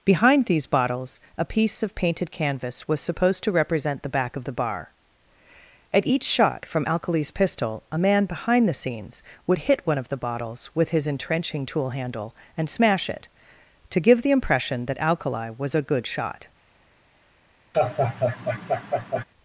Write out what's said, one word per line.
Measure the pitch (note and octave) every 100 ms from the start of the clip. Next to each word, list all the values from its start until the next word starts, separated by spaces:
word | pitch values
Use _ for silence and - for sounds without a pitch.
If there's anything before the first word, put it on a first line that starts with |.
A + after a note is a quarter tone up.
Behind | - F3 A#3 C#4+ A#3+
these | D#3+
bottles | - C#3 B2 B2 B2+ - - -
a |
piece | - A3 A3 -
of | G#3
painted | - E3+ E3 E3+
canvas | - D3 C3+ B2 - -
was | D3+
supposed | - D#3+ F#3 G3
to | -
represent | F3 D3+ D#3+ D3+ C#3+
the | C3+
back | C#3 B2
of | C#3
the | B2+
bar, | B2+ A#2 F#2 - _ _ _ _ _ _ - - _ _
at | G3+ -
each | E3+
shot | - - F3+ -
from | - D#3+
Alkali's | D3 E3 - E3 D3
pistol | - F#2+ - A#2 A2 _
a | D#3+
man | F#3+ G3+ G3
behind | D#3+ - A#3+ A3
the |
scenes | C#3 C3+ A#2 F#2+ - - - -
would | F3+
hit | - C4+ -
one | C#3+
of | B2
the | C3
bottles | A#2+ A#2 A#2 A#2+ -
with | D#3+ D#3+
his | E3 D3
entrenching | C#3 - E3 - D3+
tool | C3 D#3 B2+
handle | B2+ B2+ A#2 G#2+ - - -
and | D#3
smash | - A3+ F#3+ -
it, | - - _ - - _ _ _
to | F#3
give | E3 A#3+
the | C#4
impression | C4+ - C3+ - B2 A#2+
that | C3+
Alkali | D#3+ E3+ C#3 A#2+ A2+
was | A2+ C#3
a | D#3
good | C#3 C#3 A#2
shot. | - A2+ - - _ _ _ _ _ _ _ _ _ _ _ _ D#3 B2+ - B2+ - B2 - - - - - - - - - - _